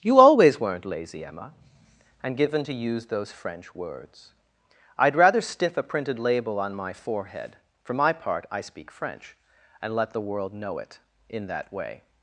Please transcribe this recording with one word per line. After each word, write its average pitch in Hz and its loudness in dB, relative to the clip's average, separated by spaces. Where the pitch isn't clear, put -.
You 240 4
always 254 10
weren't 92 -4
lazy, 82 -10
Emma 82 -16
and 127 -6
given 147 0
to 143 -8
use 117 -4
those 104 -6
French 85 -12
words. 76 -14
I'd 139 4
rather 190 6
stiff - -4
a 139 -4
printed 139 -6
label 117 0
on 98 -4
my 92 -8
forehead, 95 -10
for - -8
my 143 2
part, 87 -6
'I 101 -8
speak - -18
French,' - -14
and 110 -8
let 110 -2
the 110 -4
world 101 -6
know 101 -8
it - -16
in 104 -8
that 90 -10
way." 67 -10